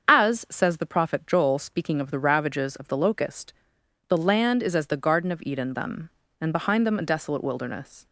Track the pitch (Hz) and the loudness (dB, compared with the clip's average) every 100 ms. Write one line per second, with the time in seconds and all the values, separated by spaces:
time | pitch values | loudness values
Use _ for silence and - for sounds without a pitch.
0 | - 294 214 233 - - 180 160 160 180 | 6 6 6 0 -8 0 2 2 -2 0
1 | 165 143 - 180 139 139 - - 165 151 | 0 -2 2 2 4 2 -2 -6 -2 -2
2 | 139 139 143 151 151 139 135 - - 139 | -2 0 2 2 0 -4 -6 -8 -6 0
3 | 185 214 - - - _ _ _ _ _ | 0 0 -6 -6 -18 _ _ _ _ _
4 | _ 175 170 214 240 247 190 170 147 147 | _ 2 2 2 2 0 0 -2 -2 -2
5 | 156 165 180 165 139 135 127 127 - - | 0 0 0 -6 -6 -4 -4 -4 -6 -8
6 | 160 _ _ _ 160 165 - 220 226 214 | -12 _ _ _ -4 -2 0 0 2 0
7 | 160 156 - 143 139 127 123 113 - - | -2 -4 -2 -4 -2 -4 -6 -10 -12 -20
8 | _ | _